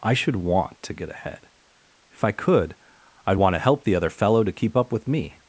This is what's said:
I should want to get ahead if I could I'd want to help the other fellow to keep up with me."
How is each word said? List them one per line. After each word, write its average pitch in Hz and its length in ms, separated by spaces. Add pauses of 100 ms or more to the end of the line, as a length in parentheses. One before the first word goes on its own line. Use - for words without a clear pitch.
I 113 100
should 131 220
want 87 480
to - 100
get 87 160
ahead - 380 (640)
if - 120
I 107 80
could 98 440 (500)
I'd 98 120
want 95 200
to 80 40
help 143 240
the 98 120
other 85 140
fellow 110 340
to 98 80
keep 113 240
up 123 160
with 113 160
me." 147 280 (120)